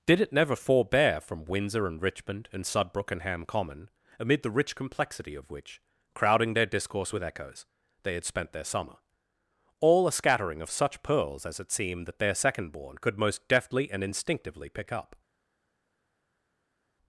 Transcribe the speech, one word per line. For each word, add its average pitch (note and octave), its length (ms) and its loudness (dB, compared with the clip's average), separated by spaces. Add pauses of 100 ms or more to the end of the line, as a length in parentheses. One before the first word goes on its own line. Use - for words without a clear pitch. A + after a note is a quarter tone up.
Did F3 120 8
it - 140 0
never C#3+ 220 4
forbear B2 640 4
from D#2+ 240 -8
Windsor G2+ 400 0
and E2 160 -4
Richmond G2 500 -4
and G2 120 -6
Sudbrook G2 480 -2
and F2+ 100 -4
Ham F2 240 -4
Common, F2 440 -6 (300)
amid B2 220 2
the B2 80 -2
rich B2+ 260 0
complexity C3+ 600 -6
of C#2 160 -14
which, - 280 -14 (360)
crowding A2+ 400 4
their A2+ 100 6
discourse G2 480 -4
with G2+ 100 -4
echoes, D2 440 -10 (380)
they F#2+ 100 -2
had E2+ 120 -4
spent - 280 -6
their D#2 120 -8
summer? E2+ 300 -6 (840)
all E3+ 280 6
a - 20 0
scattering G2+ 500 0
of D#2+ 80 -8
such - 340 -2
pearls E2 420 -2
as E2 120 -8
it F#2+ 140 -12
seemed F2+ 340 -4
that E2+ 140 -12
their G2+ 160 2
second A#2 380 0
born C#2 240 -14
could G#2 200 -2
most G#2 300 -2
deftly C3 420 0
and G2 140 -4
instinctively F#2 640 -6
pick - 240 -10
up. A2 240 -8 (1900)